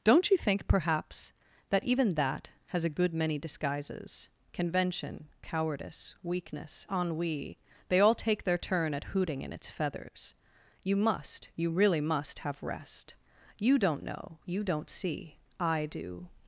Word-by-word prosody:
'Don't 340 Hz, -, +8 dB
you 390 Hz, -, +9 dB
think, 200 Hz, -, +1 dB
perhaps, 160 Hz, -4 st, +2 dB, 0.4 s
that 195 Hz, 0 st, +3 dB
even 250 Hz, -7 st, +3 dB
that 140 Hz, -3 st, 0 dB, 0.2 s
has 175 Hz, -2 st, -1 dB
a 170 Hz, -, +3 dB
good 180 Hz, +3 st, +1 dB
many 160 Hz, -2 st, +1 dB
disguises, 145 Hz, -1 st, -4 dB, 0.2 s
convention, 180 Hz, -2 st, -1 dB, 0.2 s
cowardice, 160 Hz, -1 st, -3 dB
weakness, 165 Hz, -3 st, -5 dB
ennui; 170 Hz, -4 st, -1 dB, 0.3 s
they 185 Hz, -, +6 dB
all 215 Hz, +3 st, +8 dB
take 220 Hz, -2 st, +1 dB
their 175 Hz, -2 st, +3 dB
turn 165 Hz, -4 st, 0 dB
at 140 Hz, -, -7 dB
hooting 180 Hz, -8 st, 0 dB
in -, -, -7 dB
its -, -, -6 dB
feathers? -, -, -2 dB, 0.5 s
You 195 Hz, +1 st, +2 dB
must, 205 Hz, -5 st, 0 dB
you 170 Hz, 0 st, 0 dB
really 175 Hz, -1 st, +5 dB
must 150 Hz, -1 st, 0 dB
have 145 Hz, -1 st, -5 dB
rest. -, -, -4 dB, 0.5 s
You 255 Hz, +7 st, +6 dB
don't 175 Hz, -, +2 dB
know; 160 Hz, -, -9 dB
you 195 Hz, +3 st, -2 dB
don't 165 Hz, -6 st, -1 dB
see; 165 Hz, -4 st, -3 dB, 0.2 s
I 160 Hz, -3 st, +1 dB
do. 90 Hz, -, -8 dB
170 Hz, 150 wpm, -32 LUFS, 155-195 Hz, 0.5 s, you